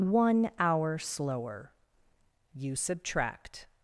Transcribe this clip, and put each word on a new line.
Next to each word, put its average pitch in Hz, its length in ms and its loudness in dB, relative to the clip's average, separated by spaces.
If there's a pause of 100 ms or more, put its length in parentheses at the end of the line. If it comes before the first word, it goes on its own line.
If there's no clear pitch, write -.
One 226 560 4
hour 160 400 2
slower. 123 760 -6 (800)
You 135 200 -4
subtract." - 920 -4 (160)